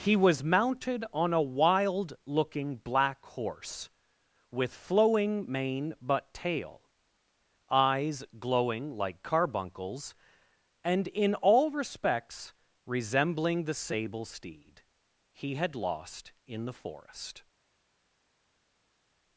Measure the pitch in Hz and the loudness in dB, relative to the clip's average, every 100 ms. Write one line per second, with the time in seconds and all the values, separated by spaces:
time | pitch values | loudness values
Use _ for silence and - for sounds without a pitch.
0 | 208 214 190 143 147 185 240 254 - 247 | 4 6 6 6 4 4 4 -2 -4 -6
1 | - 147 170 165 139 131 160 185 202 185 | -4 -2 2 2 0 4 6 6 2 -2
2 | 175 - - 147 147 147 143 123 - 131 | -6 -10 -2 0 0 -4 -6 -8 0 2
3 | 135 135 - - 107 78 - - - _ | 2 0 -14 -6 -6 -6 -14 -14 -16 _
4 | _ _ _ _ _ 120 127 - - 190 | _ _ _ _ _ -4 -4 -4 2 4
5 | 220 220 208 208 190 131 135 131 151 - | 6 4 0 -2 -4 -4 -4 -4 -6 -8
6 | 127 135 _ - 175 156 80 78 _ _ | -2 -2 _ -8 -4 -4 -6 -14 _ _
7 | _ _ _ _ _ _ _ 135 135 135 | _ _ _ _ _ _ _ 4 4 2
8 | 151 139 - 113 123 123 123 113 147 110 | -2 -6 -12 -8 2 2 2 -2 -6 -4
9 | 98 87 - 160 170 104 92 92 92 131 | -4 -4 0 0 2 -2 -6 -8 -8 -8
10 | - - _ _ _ _ _ _ 175 185 | -12 -18 _ _ _ _ _ _ 0 0
11 | 190 - 202 202 196 233 311 285 254 - | 0 0 0 2 4 6 4 -2 -6 -2
12 | 185 120 - - - _ _ _ - 123 | 0 0 -4 -18 -18 _ _ _ -6 -4
13 | 107 131 156 156 165 170 156 151 - 110 | 0 2 2 0 0 -2 -4 -8 -4 -4
14 | 110 110 113 - 90 78 _ - _ _ | -4 -8 -10 -12 -14 -16 _ -20 _ _
15 | _ _ _ - 139 139 170 135 92 80 | _ _ _ -10 -8 -4 -4 -2 -4 -4
16 | 85 - - _ - 113 117 123 - 76 | -8 -18 -20 _ -12 -8 -8 -8 -12 -12
17 | - - - - _ _ _ _ _ _ | -18 -16 -16 -16 _ _ _ _ _ _
18 | _ _ _ _ _ _ _ _ _ _ | _ _ _ _ _ _ _ _ _ _
19 | _ _ _ | _ _ _